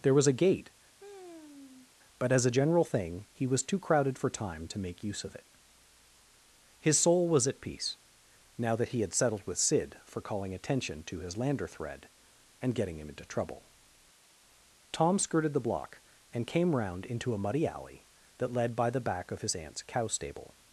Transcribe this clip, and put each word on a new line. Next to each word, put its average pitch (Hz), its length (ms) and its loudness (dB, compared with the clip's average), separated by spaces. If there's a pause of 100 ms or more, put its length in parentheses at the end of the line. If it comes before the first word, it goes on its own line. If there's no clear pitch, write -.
There 135 120 6
was 143 120 8
a 139 60 6
gate, 160 380 2 (1500)
but 127 120 2
as 127 140 6
a 123 60 6
general 156 340 6
thing 92 480 -2
he 135 120 -2
was 127 180 2
too 196 160 -2
crowded 139 380 2
for 131 120 0
time 82 380 -6
to - 100 -10
make 90 260 -6
use 104 220 -6
of - 100 -10
it. - 100 -16 (1300)
His 156 200 4
soul 175 280 6
was 147 200 6
at - 140 -2
peace, - 360 -6 (600)
now 117 180 2
that 113 140 0
he 120 120 -2
had 95 120 -2
settled 110 340 0
with 90 100 -4
Sid - 480 0
for - 160 -8
calling 98 320 -4
attention 92 520 -4
to 92 140 -10
his 87 180 -8
lander 120 300 0
thread 71 420 -12 (520)
and 127 140 -2
getting 90 240 -4
him 76 100 -12
into 71 160 -16
trouble. 65 380 -6 (1300)
Tom 175 260 2
skirted 156 360 0
the 139 80 0
block, 92 400 -4 (300)
and 117 140 -2
came 170 300 2
round 95 320 -4
into 123 260 -4
a 104 60 -4
muddy 107 280 0
alley 71 380 -10 (320)
that 123 160 -4
led 120 220 0
by 120 160 2
the 127 100 -2
back 95 300 -4
of 98 100 -6
his 110 140 -2
aunt's 78 260 -10
cow 117 260 -4
stable. - 480 -8 (180)